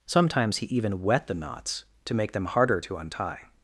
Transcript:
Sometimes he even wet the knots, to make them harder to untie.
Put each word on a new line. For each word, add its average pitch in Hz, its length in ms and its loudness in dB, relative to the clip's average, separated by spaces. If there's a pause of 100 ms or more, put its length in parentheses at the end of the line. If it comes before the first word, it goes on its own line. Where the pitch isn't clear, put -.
Sometimes 147 520 4
he - 100 -4
even 107 340 -2
wet 110 280 2
the 160 60 -4
knots, 143 520 -8 (200)
to - 80 -4
make 110 200 0
them 98 140 -2
harder 117 340 4
to 87 180 -8
untie. 82 420 -6 (240)